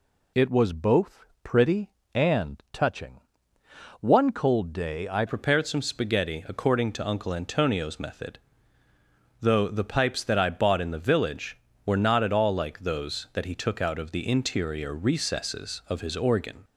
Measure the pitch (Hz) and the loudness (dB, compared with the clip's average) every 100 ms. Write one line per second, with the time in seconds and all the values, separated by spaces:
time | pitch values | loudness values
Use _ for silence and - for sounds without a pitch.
0 | _ _ _ 127 127 123 110 80 101 135 | _ _ _ 2 4 4 2 2 4 4
1 | 196 - - _ - 120 127 196 202 _ | 4 -10 -20 _ 0 4 4 2 -4 _
2 | _ 117 160 143 78 69 _ - 139 - | _ 0 2 2 -2 -10 _ -2 -2 -2
3 | 67 64 _ _ _ _ _ - - - | -16 -16 _ _ _ _ _ -20 -20 -6
4 | 107 208 277 - 135 120 85 85 85 78 | 4 6 6 2 2 2 -2 -4 -4 -4
5 | 92 95 113 107 - 147 151 147 - - | -4 -2 -2 -4 0 0 0 -4 -6 -6
6 | 113 107 85 80 90 98 135 123 113 101 | 0 0 0 -6 -8 -2 0 2 0 -4
7 | 101 104 - 87 90 - 147 95 78 - | -4 -4 -2 -4 -4 0 0 0 -4 -8
8 | 76 - - - _ _ _ _ _ _ | -12 -10 -14 -14 _ _ _ _ _ _
9 | _ _ _ _ 113 110 101 104 98 135 | _ _ _ _ 2 4 2 -2 -2 0
10 | 127 - - 104 92 85 104 92 85 80 | 0 -2 0 2 2 2 2 2 0 -4
11 | 92 147 92 73 - - _ _ - 98 | 0 2 0 -4 -14 -16 _ _ 0 2
12 | 107 117 107 104 107 92 78 - 90 78 | 4 2 2 2 2 0 -4 -4 -4 -2
13 | 73 - - - 87 87 - 101 87 80 | -4 -8 -6 -6 -6 -4 -4 -2 -2 -2
14 | 78 90 87 131 123 104 82 76 71 76 | -6 -4 0 0 0 -2 -2 -4 -6 -2
15 | 107 160 - - - - - - _ 87 | 0 0 -2 -4 -4 -10 -10 -14 _ -6
16 | 82 85 127 110 - - - | -4 -2 0 0 -2 -16 -20